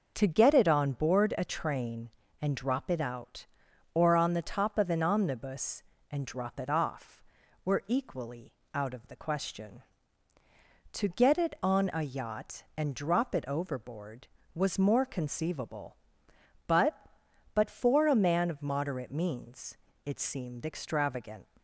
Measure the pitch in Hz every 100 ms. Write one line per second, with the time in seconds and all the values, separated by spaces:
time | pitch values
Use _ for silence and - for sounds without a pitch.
0 | _ - 202 156 240 302 175 147 143 123
1 | 156 190 208 - - - 156 135 120 117
2 | 117 _ _ _ 147 135 135 131 - 165
3 | 135 123 - - - _ _ _ _ 170
4 | 170 170 170 170 - - 208 - 180 165
5 | 165 214 185 123 135 139 - - - _
6 | _ 143 135 127 120 - 131 156 143 -
7 | - - - _ _ _ - 190 - 254
8 | - 131 117 120 113 _ _ 147 135 120
9 | - 127 - 147 - - 107 127 _ _
10 | _ _ _ _ _ _ _ _ - -
11 | 202 - 247 302 339 - 190 190 196 160
12 | 147 131 117 110 - - - - 151 127
13 | 147 180 254 175 - 143 185 131 123 110
14 | 104 120 - _ _ 160 190 - 190 233
15 | 262 - 151 - 160 156 113 107 87 _
16 | _ _ _ _ _ _ - 165 247 -
17 | - _ _ _ _ - 214 - 240 277
18 | 311 247 185 170 175 147 143 143 143 127
19 | 123 143 180 123 113 127 - - _ _
20 | - 135 - 139 123 120 151 - - 151
21 | 143 127 107 104 - _